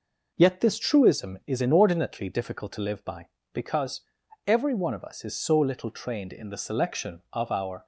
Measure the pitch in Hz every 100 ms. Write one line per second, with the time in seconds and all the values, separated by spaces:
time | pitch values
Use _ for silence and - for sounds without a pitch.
0 | _ _ _ - 180 180 233 - - 294
1 | 233 139 95 95 - 123 123 160 208 170
2 | 143 - 98 - - 117 101 - 101 104
3 | - 87 85 _ _ 131 - 151 131 -
4 | _ _ _ _ - 226 285 226 170 101
5 | - - 110 - - 156 139 127 113 -
6 | - 110 95 - 104 98 - 110 175 -
7 | 101 85 _ 120 117 101 95 92